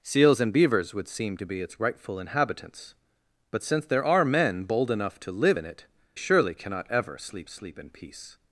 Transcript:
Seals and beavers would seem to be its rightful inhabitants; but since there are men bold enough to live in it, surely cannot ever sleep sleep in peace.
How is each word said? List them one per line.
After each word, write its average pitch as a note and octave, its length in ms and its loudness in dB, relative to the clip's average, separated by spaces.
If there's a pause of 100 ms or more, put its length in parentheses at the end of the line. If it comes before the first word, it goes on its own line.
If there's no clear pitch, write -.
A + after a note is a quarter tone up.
Seals C#3 380 6
and A2+ 100 2
beavers A#2 420 4
would G2 140 -6
seem G#2 300 -6
to G2+ 80 -8
be F#2 160 -6
its - 180 -10
rightful A2 400 -4
inhabitants; - 760 -4 (560)
but G#2+ 120 -4
since D#3 220 -2
there C3+ 180 0
are E3+ 220 4
men B2+ 380 2
bold A#2 260 0
enough G#2 320 -2
to G2 100 -8
live C3+ 280 2
in D#2+ 80 -6
it, - 220 -14 (300)
surely B2+ 380 2
cannot F#2+ 360 -10
ever F#2 280 -2
sleep - 320 -14
sleep - 320 -14
in D2 120 -16
peace. - 480 -18 (140)